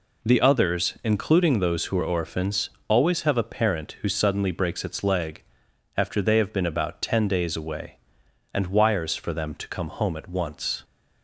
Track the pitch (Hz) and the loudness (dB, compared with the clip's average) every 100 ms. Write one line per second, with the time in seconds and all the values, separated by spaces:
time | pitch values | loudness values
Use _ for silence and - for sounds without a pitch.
0 | _ _ 110 120 131 131 90 87 - - | _ _ 2 4 4 4 2 2 -4 -4
1 | 113 107 - 165 170 117 90 85 - 92 | -2 -2 4 4 4 2 2 0 -2 -2
2 | 78 87 80 92 95 104 - _ _ 110 | 0 -2 -2 -2 -2 -2 -8 _ _ 2
3 | 160 175 156 120 107 - 110 80 76 - | 2 0 0 0 -2 0 0 0 -6 -6
4 | 101 - 104 101 95 85 87 85 87 - | -4 0 0 2 -2 0 -2 -2 -8 -4
5 | 98 92 80 78 _ _ _ _ _ - | 0 0 -2 -10 _ _ _ _ _ -4
6 | 98 107 98 110 101 98 87 80 78 - | 0 0 2 2 2 0 0 -2 -4 -6
7 | - 113 104 92 87 78 78 78 80 - | -2 0 2 0 0 -4 -6 -8 -8 -16
8 | _ _ _ _ _ - 90 101 107 101 | _ _ _ _ _ -4 0 4 4 2
9 | 82 - - 80 78 78 - - 80 - | -2 -6 -4 -4 -4 -6 -8 -6 -6 -2
10 | 104 78 82 90 80 73 - - - _ | -2 -2 -6 -4 -4 -6 -8 -10 -14 _
11 | _ _ | _ _